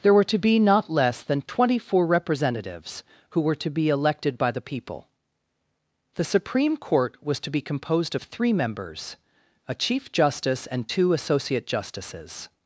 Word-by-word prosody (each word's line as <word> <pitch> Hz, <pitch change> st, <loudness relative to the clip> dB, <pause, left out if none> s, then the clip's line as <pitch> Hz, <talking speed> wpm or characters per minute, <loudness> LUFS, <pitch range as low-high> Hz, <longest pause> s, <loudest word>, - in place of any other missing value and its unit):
There 200 Hz, 0 st, +7 dB
were 205 Hz, 0 st, +8 dB
to 215 Hz, +2 st, 0 dB
be 220 Hz, +2 st, +4 dB
not 210 Hz, -3 st, +5 dB
less 130 Hz, -7 st, +1 dB
than 140 Hz, -1 st, -2 dB
twenty 250 Hz, 0 st, +2 dB
four 190 Hz, -6 st, +1 dB
representatives, 140 Hz, -, -2 dB, 0.3 s
who 165 Hz, -, +1 dB
were 155 Hz, 0 st, +1 dB
to 165 Hz, -, -5 dB
be 155 Hz, 0 st, 0 dB
elected 145 Hz, -2 st, 0 dB
by 125 Hz, 0 st, +1 dB
the -, -, -7 dB
people. 130 Hz, -5 st, -10 dB, 1.1 s
The -, -, -1 dB
Supreme 255 Hz, -, +1 dB
Court 125 Hz, -, 0 dB
was 145 Hz, -3 st, -3 dB
to -, -, -6 dB
be 150 Hz, -, -1 dB
composed 160 Hz, +4 st, -2 dB
of -, -, -3 dB
three 240 Hz, -1 st, -1 dB
members 100 Hz, -, -4 dB, 0.5 s
a -, -, -4 dB
chief 265 Hz, +3 st, -1 dB
justice 135 Hz, -5 st, +1 dB
and 125 Hz, -3 st, -6 dB
two 180 Hz, -2 st, +2 dB
associate 145 Hz, -3 st, -1 dB
justices. -, -, -7 dB
155 Hz, 165 wpm, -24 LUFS, 135-200 Hz, 1.1 s, were